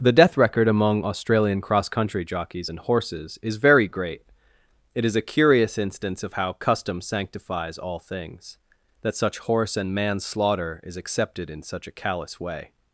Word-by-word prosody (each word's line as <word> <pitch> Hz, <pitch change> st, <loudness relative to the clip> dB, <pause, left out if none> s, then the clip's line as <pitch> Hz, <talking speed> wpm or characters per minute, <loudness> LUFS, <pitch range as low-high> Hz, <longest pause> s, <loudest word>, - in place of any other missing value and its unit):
The 125 Hz, -, +7 dB
death 165 Hz, +7 st, +8 dB
record 115 Hz, -4 st, +4 dB
among 105 Hz, -1 st, +3 dB
Australian 105 Hz, -1 st, +1 dB
cross 100 Hz, 0 st, +1 dB
country 105 Hz, -5 st, -2 dB
jockeys 85 Hz, 0 st, -6 dB
and 85 Hz, 0 st, -10 dB
horses 85 Hz, -10 st, -2 dB
is 110 Hz, 0 st, -4 dB
very 140 Hz, 0 st, +8 dB
great; 90 Hz, -3 st, -6 dB, 0.7 s
it 120 Hz, -, -1 dB
is 115 Hz, -1 st, +1 dB
a 110 Hz, -, -1 dB
curious 135 Hz, -9 st, +5 dB
instance 100 Hz, -2 st, -5 dB
of -, -, -8 dB
how 95 Hz, -1 st, -2 dB
custom 90 Hz, +1 st, -1 dB
sanctifies 95 Hz, -5 st, -6 dB
all 90 Hz, -2 st, -7 dB
things 85 Hz, -1 st, -12 dB, 0.4 s
that -, -, -3 dB
such -, -, -1 dB
horse 115 Hz, -3 st, 0 dB
and 95 Hz, -3 st, -3 dB
man 100 Hz, -1 st, -1 dB
slaughter 95 Hz, -6 st, -1 dB
is 90 Hz, -, -12 dB
accepted 90 Hz, -1 st, -4 dB
in 75 Hz, 0 st, -12 dB
such -, -, -10 dB
a -, -, -13 dB
callous -, -, -6 dB
way. -, -, -8 dB
100 Hz, 170 wpm, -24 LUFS, 90-110 Hz, 0.7 s, death